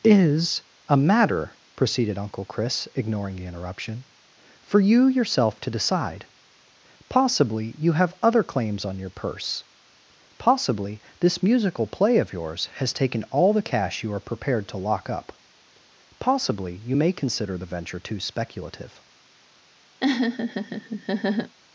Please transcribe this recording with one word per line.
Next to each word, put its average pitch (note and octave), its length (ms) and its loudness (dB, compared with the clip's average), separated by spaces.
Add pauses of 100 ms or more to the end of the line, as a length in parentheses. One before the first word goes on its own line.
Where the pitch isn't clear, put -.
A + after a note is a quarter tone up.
is E3+ 600 4 (240)
a C#3 100 4
matter," C#3+ 640 2 (160)
proceeded A2 420 0
Uncle G2+ 260 -8
Chris, - 520 -6
ignoring G#2 400 -4
the F2+ 100 -8
interruption, F2+ 580 -10 (560)
"for - 200 2
you A3+ 260 6
yourself A#3 540 2
to - 100 -6
decide. G#2 560 -2 (840)
Possibly A2+ 680 2
you D#3+ 140 2
have E3+ 320 2
other A3+ 180 6
claims G#2+ 420 -2
on F#2+ 140 -6
your F#2+ 140 -8
purse. - 520 -8 (760)
Possibly G#2 640 0 (160)
this - 240 2
musical G3+ 420 2
play A3 320 2
of A#2 160 0
yours E2 340 -6 (100)
has C3 160 -2
taken B2+ 320 -2
all F3 280 2
the G#3+ 80 2
cash G#2+ 400 -2
you G#2+ 100 -4
are G2+ 80 -4
prepared A#2 500 -4
to - 80 -10
lock G2 300 -2
up. - 300 -8 (800)
Possibly G2 640 -2
you A#2+ 140 -2
may D3 180 2
consider A2 460 -4
the F2+ 80 -8
venture F2 340 -8
too G2+ 220 -8
speculative. - 800 -10 (2750)